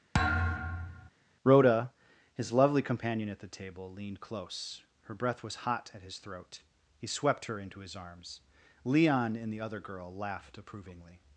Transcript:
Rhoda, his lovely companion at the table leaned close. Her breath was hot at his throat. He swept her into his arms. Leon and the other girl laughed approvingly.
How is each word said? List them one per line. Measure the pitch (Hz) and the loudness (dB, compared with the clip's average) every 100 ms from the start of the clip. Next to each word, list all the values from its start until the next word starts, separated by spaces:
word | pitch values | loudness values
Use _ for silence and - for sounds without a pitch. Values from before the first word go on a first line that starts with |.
| _ - - 87 85 - - - - - - _ _ _ | _ 0 2 2 0 -2 -6 -8 -10 -14 -20 _ _ _
Rhoda, | 131 139 131 113 123 _ _ _ _ | 8 10 10 4 0 _ _ _ _
his | - 104 | -6 0
lovely | 117 143 143 | 6 6 6
companion | 135 120 117 110 104 | 0 -2 0 -2 -4
at | 98 | -8
the | 98 | -12
table | - 95 90 92 | -14 -14 -12 -14
leaned | 95 101 95 | -10 -10 -10
close. | - 107 90 - - - _ _ | -10 -10 -8 -10 -10 -14 _ _
Her | - | -14
breath | 104 123 120 | -2 -2 -2
was | 110 - | -8 -8
hot | 127 117 - | -4 -4 -6
at | 104 | -16
his | 92 - | -14 -14
throat. | 104 92 87 - _ _ _ _ | -12 -14 -14 -20 _ _ _ _
He | 113 | -8
swept | - 143 135 - | 0 0 0 -4
her | 107 | -8
into | 98 101 | -8 -12
his | 95 98 | -14 -12
arms. | 90 87 - - _ _ - _ | -14 -14 -16 -18 _ _ -20 _
Leon | 123 147 165 131 117 113 | 2 4 6 4 2 -2
and | 113 | -4
the | 107 | -6
other | 113 107 | -6 -8
girl | 95 95 90 | -10 -10 -10
laughed | 95 101 95 - - | -8 -6 -8 -12 -18
approvingly. | - 107 95 87 87 90 _ | -16 -16 -14 -18 -20 -20 _